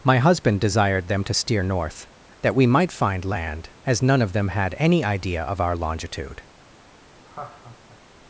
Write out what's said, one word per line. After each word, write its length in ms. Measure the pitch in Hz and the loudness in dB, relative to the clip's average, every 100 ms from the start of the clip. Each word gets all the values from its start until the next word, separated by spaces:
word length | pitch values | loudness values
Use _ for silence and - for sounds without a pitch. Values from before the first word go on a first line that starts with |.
My 140 | 135 127 | 4 4
husband 420 | 147 180 123 101 | 4 4 2 2
desired 500 | 107 104 101 95 87 | 2 2 2 0 0
them 140 | 98 | -4
to 80 | 98 | -2
steer 280 | 104 - 107 | -4 0 0
north 460 | 92 92 80 - - - - - | 0 -2 -4 -8 -20 -20 -20 -4
that 140 | 120 | 0
we 100 | 110 | 4
might 260 | 127 135 180 | 4 4 2
find 320 | - 107 95 | 0 -2 0
land, 460 | 95 95 80 78 - - | -4 -4 -6 -8 -12 -8
as 160 | - 117 | -4 0
none 180 | 127 135 | 2 2
of 140 | 107 | 2
them 140 | 104 101 | 0 -2
had 260 | 101 95 - | -2 -4 0
any 260 | 160 175 | 2 2
idea 380 | 104 101 92 85 | 0 -4 -4 -4
of 180 | 71 95 | -4 -2
our 160 | 87 87 | -2 -2
longitude. 640 | 80 80 82 - 67 71 - - - - - - - - - - 135 - 117 117 - 113 - - | -4 -4 -8 -10 -12 -14 -20 -20 -20 -20 -20 -20 -20 -20 -20 -16 -16 -18 -20 -20 -20 -20 -20 -20